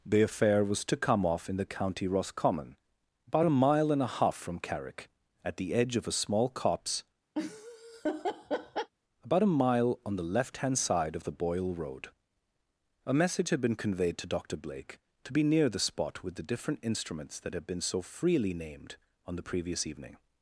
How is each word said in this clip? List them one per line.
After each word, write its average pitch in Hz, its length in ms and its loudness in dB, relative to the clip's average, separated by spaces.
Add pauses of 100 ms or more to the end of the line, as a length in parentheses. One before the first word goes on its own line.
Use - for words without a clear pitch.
The 104 180 6
affair 104 400 4
was 101 220 0
to 147 120 0
come 107 280 2
off 85 220 0
in 95 100 -4
the 98 80 -2
County 95 420 -4
Roscommon, 90 680 0 (520)
about 156 180 2
a 175 60 4
mile 151 440 4
and 139 120 2
a 120 40 0
half 107 280 2
from 87 240 -8
Carrick, - 500 -8 (340)
at 90 140 -6
the 90 160 -4
edge 120 240 2
of 104 100 0
a 104 120 -2
small 110 300 2
copse, - 540 -2 (2250)
about 156 180 4
a 185 160 4
mile 123 460 4
on 101 140 -2
the 85 120 -4
left 117 280 -2
hand 131 200 0
side 82 380 0
of 82 80 -8
the 85 100 -6
Boyle 87 420 -2
road. 71 340 -8 (1000)
A 131 80 0
message 175 360 0
had 151 100 2
been 117 160 2
conveyed 90 420 0
to - 80 -10
Doctor 87 300 -4
Blake 71 420 -12 (260)
to - 80 -12
be 151 120 2
near 151 260 4
the 98 100 -4
spot - 440 -4
with 90 100 -6
the 90 80 -8
different 120 400 -4
instruments 85 580 -4
that - 140 -6
had 85 120 -6
been 90 160 -4
so 95 200 -2
freely 127 520 0
named 78 420 -10 (300)
on 90 100 -6
the 85 60 -6
previous 87 440 -4
evening. 71 300 -12 (260)